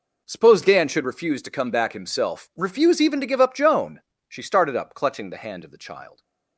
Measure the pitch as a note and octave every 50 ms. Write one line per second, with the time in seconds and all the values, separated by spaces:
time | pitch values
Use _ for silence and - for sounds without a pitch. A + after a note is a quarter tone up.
0 | _ _ _ _ _ - - - - A3+ A3+ E3+ C3+ F3+ G3 F#3 D#3+ C3+ - D#3+
1 | C#3 B2+ A#2+ - E3+ E3 C#3+ A#2+ - B2+ - C#3+ B2+ A#2+ G#2 A#2+ A2+ G#2+ - G#2+
2 | F#2+ - - C3 A2+ F#2 D#2+ - - _ _ - F3+ F#3+ F#3 C4+ D#4 E4+ E4+ -
3 | D4+ D#4 C#4+ C#4 C4+ A3 C4+ B3 C4 B3 B3 - C#4+ D#4+ D4 F3 G2 D#2 D2+ -
4 | _ _ _ _ _ _ - - A#2 - - G3 F3 C#3+ B2 G#2+ E2+ _ _ -
5 | D3+ C3+ - - G#2+ F#2 F2 - - A2 G2 F2+ D#2+ D2+ C#2 D#2+ - - E2+ C2+
6 | C2 - _ _ _ _ _ _ _ _ _